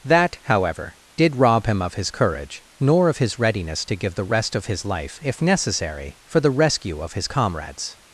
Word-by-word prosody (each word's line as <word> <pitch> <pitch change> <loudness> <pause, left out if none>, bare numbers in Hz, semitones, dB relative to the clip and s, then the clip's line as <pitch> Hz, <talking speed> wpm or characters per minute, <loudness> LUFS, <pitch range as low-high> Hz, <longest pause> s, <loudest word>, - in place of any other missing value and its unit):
That, 170 +2 +4
however, 95 -4 -1 0.2
did 160 -3 +4
rob 115 -4 +4
him 105 -4 +1
of 90 0 -4
his - - -3
courage, - - -2 0.2
nor 165 +6 +5
of 155 - 0
his 120 -7 -1
readiness 100 -9 -1
to 110 - -4
give 95 -1 -5
the 100 - -4
rest 110 +1 0
of - - -3
his 100 -4 -4
life, 95 -8 -6
if 135 0 -4
necessary, 90 - 0
for 165 - +2
the 150 -2 +4
rescue 130 - +1
of 85 - -9
his - - -3
comrades. - - -4
110 Hz, 200 wpm, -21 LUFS, 90-150 Hz, 0.2 s, nor